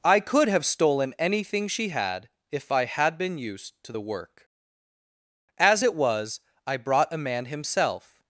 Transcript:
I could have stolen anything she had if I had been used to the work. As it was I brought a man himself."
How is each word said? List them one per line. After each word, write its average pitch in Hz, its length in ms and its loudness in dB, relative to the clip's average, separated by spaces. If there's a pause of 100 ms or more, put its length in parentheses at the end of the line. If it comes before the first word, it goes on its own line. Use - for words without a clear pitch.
I 190 160 6
could 277 280 2
have 190 180 2
stolen 139 540 2
anything 202 480 -2
she 220 220 -4
had 101 420 -4 (200)
if - 220 -6
I 131 140 2
had 160 320 0
been 185 200 -6
used 107 360 -10 (100)
to - 80 -16
the 110 120 -6
work. 101 460 -10 (1080)
As 202 260 4
it 240 120 2
was 110 460 0 (260)
I 135 100 -2
brought 135 380 0
a 160 40 -6
man 127 280 -4
himself." 147 840 -4